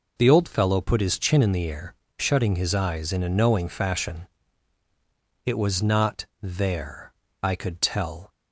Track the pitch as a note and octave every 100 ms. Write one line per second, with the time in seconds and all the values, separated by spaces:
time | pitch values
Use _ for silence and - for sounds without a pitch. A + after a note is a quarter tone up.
0 | _ _ B2 E3 E3+ - F#2+ F#2+ - A2+
1 | F#2+ - - D3+ G#2+ F#2 E2+ D2+ E2+ _
2 | _ - - C#3 A2 F2+ F2+ G2 F#2 D#2+
3 | D#2+ F#2 F2+ F#2 A#2 G#2+ F2 - F#2+ F2+
4 | - E2 F2+ _ _ _ _ _ _ _
5 | _ _ _ _ - A#2 G2+ F#2 G#2 G#2+
6 | G#2+ - - _ F#2+ F2 G2 F2 C#2+ -
7 | - _ _ _ F#2+ F#2 F#2+ E2+ - G#2
8 | E2 D#2+ G2 _ _